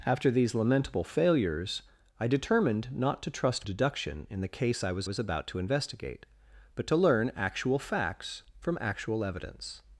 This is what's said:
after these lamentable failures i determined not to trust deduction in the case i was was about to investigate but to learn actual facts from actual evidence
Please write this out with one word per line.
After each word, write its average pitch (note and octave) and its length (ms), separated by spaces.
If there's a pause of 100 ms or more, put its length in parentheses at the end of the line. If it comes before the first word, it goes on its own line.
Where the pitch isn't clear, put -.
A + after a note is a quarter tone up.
after B2+ 260
these A#2+ 240
lamentable A#2 480
failures G#2 800 (360)
i A#2 80
determined C3 640
not C3+ 320
to D#3 80
trust - 360
deduction G2 680
in G2 120
the F#2+ 80
case - 360
i F#2 80
was F#2 160
was G2 160
about F#2 300
to - 100
investigate F#2+ 680 (480)
but - 140
to D#3 80
learn C3+ 400
actual B2+ 420
facts - 640 (180)
from E3+ 200
actual A2 440
evidence - 580 (160)